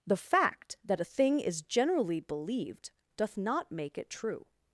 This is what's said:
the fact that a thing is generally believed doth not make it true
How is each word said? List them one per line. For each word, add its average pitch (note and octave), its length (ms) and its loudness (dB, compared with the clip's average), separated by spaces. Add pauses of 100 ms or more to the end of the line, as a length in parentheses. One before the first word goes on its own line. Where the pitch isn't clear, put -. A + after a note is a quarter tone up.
the F#3+ 100 4
fact - 640 0
that F#3+ 180 0
a F3 40 -2
thing C4+ 360 4
is E3 220 -4
generally A#3+ 580 0
believed D3+ 720 -6 (260)
doth G#3 220 -2
not A#3 340 -2
make D3+ 260 -6
it - 120 -10
true - 360 -8 (280)